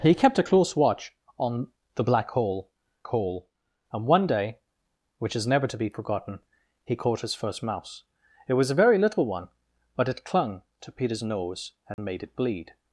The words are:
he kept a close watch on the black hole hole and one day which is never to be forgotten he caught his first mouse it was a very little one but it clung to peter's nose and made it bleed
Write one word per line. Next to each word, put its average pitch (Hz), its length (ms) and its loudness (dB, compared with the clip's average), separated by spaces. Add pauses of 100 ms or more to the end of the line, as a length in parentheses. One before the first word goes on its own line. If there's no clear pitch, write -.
he 160 140 8
kept 262 240 4
a 175 40 2
close 185 360 4
watch 135 360 2 (240)
on 120 360 -4 (220)
the 123 100 0
black 113 260 2
hole 98 400 -2 (360)
hole 92 420 -4 (420)
and 113 140 -6
one 180 220 4
day 110 300 -2 (600)
which 113 160 -4
is 110 120 -2
never 135 200 2
to 117 100 -6
be 110 120 -4
forgotten 101 500 -6 (460)
he 123 100 -2
caught 117 280 -2
his 113 120 -6
first 107 300 -8
mouse - 400 -8 (420)
it 127 80 0
was 131 160 2
a 139 80 0
very 220 200 6
little 196 280 2
one 92 220 -6 (480)
but 123 120 0
it - 160 -8
clung 113 380 -2 (200)
to - 100 -16
peter's 113 300 -4
nose 95 500 -6 (160)
and 104 160 -8
made 92 180 -6
it - 140 -14
bleed 110 380 -4 (180)